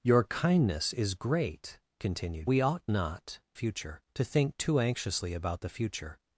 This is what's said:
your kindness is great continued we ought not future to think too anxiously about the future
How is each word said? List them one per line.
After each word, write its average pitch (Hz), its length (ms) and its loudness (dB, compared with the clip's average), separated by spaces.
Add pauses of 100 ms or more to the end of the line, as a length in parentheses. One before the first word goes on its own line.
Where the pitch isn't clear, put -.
your 120 200 6
kindness 139 680 2
is 104 200 -2
great 120 680 -4 (200)
continued 85 500 -4
we 131 160 4
ought 147 260 0
not 87 520 -2 (120)
future 104 500 -6 (140)
to 131 100 0
think 143 320 0
too 151 220 2
anxiously 101 540 -2
about 87 280 -4
the 90 80 -8
future 90 500 -6 (180)